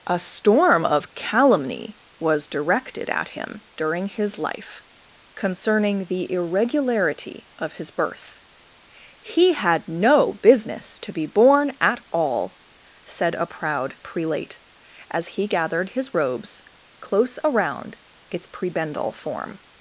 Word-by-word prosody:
A 175 - +1
storm 210 - +5
of 150 -3 0
calumny 225 - +2 0.2
was 155 -2 +1
directed 175 - -2
at - - -2
him 225 -3 -10
during 165 +5 -2
his 210 +1 -3
life - - -7 0.5
concerning 200 +1 0
the 185 0 -4
irregularity 220 - -1
of - - -5
his - - -7
birth. - - -5 0.8
"He 365 -5 +4
had 170 - +1
no 220 - +4
business 220 +2 +4
to 205 - -8
be 160 -2 -3
born 275 - +5
at - - +3
all," - - -1 0.5
said 170 -3 0
a 170 - -2
proud 145 -6 -4
prelate, 160 -3 -5 0.5
as 165 +1 -1
he 195 +1 -3
gathered 170 0 -1
his 265 +4 -4
robes - - -1 0.4
close 230 +5 +1
around 310 - -1 0.3
its - - -5
prebendal 165 -5 -4
form. - - -9
195 Hz, 120 wpm, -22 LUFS, 165-240 Hz, 0.8 s, storm